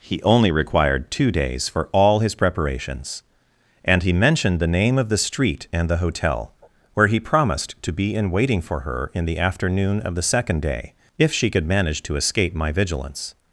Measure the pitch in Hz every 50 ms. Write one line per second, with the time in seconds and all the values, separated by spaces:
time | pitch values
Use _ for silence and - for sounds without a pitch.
0 | - - 101 82 - 101 113 120 113 95 76 78 76 - - 82 76 71 67 65
1 | 64 _ - - 143 127 80 80 69 64 64 65 - - - 85 78 - - 98
2 | 98 104 107 107 113 107 - - 95 90 - 92 78 71 65 67 - - 65 -
3 | 65 - - - _ _ _ _ _ _ _ _ _ _ _ _ - - 92 90
4 | 87 95 87 90 107 143 165 - - 101 90 82 85 82 87 90 104 120 127 135
5 | 127 107 107 101 - - - - 135 101 71 - - _ - 85 85 82 85 82
6 | 87 85 78 - - 80 67 55 55 - _ _ - _ _ _ _ _ _ 104
7 | 107 101 113 113 113 - - 156 151 110 - - - - - _ - - 80 87
8 | 98 104 101 110 107 95 85 98 123 135 113 90 82 - 85 69 65 - 62 62
9 | 67 - _ 87 85 82 82 78 85 95 92 - 104 92 92 98 98 98 101 107
10 | - - 85 87 - - - 120 120 - 87 78 71 78 64 60 - - _ _
11 | _ _ _ - 151 156 - - - 107 - 95 78 78 95 101 92 78 76 -
12 | - - 78 71 - - - 113 95 82 85 80 78 78 76 90 101 85 85 67
13 | 67 69 69 - - - - _ _ _